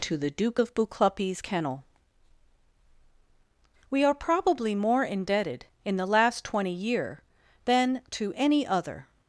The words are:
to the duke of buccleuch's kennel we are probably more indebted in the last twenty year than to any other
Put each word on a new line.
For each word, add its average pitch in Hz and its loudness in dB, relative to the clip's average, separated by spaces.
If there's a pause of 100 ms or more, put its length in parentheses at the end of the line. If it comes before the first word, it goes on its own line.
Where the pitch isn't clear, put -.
to 165 -4
the 143 -2
duke 226 -2
of 226 0
buccleuch's 196 0
kennel 143 -4 (2000)
we 277 2
are 285 4
probably 302 0
more 226 2
indebted 196 -2 (180)
in 196 0
the 185 -2
last 220 2
twenty 196 -4
year 180 -4 (420)
than 254 2 (100)
to 208 -4
any 294 2
other 170 -2 (220)